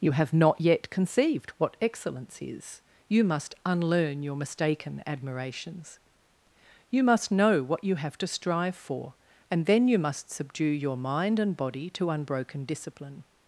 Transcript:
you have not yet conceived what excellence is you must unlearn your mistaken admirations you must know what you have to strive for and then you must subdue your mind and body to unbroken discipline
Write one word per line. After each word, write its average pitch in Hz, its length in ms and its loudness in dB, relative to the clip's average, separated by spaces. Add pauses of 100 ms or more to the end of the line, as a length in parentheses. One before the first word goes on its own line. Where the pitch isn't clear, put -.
you 151 120 2
have 147 200 2
not 160 260 6
yet 165 340 2
conceived 240 680 0
what - 220 -2
excellence 156 600 -6
is - 420 -12 (260)
you 220 160 4
must 156 400 -2
unlearn 165 580 2
your 143 140 -4
mistaken 147 680 -4
admirations 131 960 -8 (880)
you 262 140 2
must 240 300 4
know 196 320 4
what 143 180 -2
you 190 140 0
have 143 220 -6
to - 80 -4
strive 180 500 -2
for 131 380 -8 (360)
and 165 160 2
then 233 220 6
you 233 100 6
must 147 320 -2
subdue 151 400 -2
your 143 260 -2
mind 160 440 0
and 202 160 0
body 135 340 -4
to 175 200 -2
unbroken 139 540 -4
discipline 139 600 -10 (220)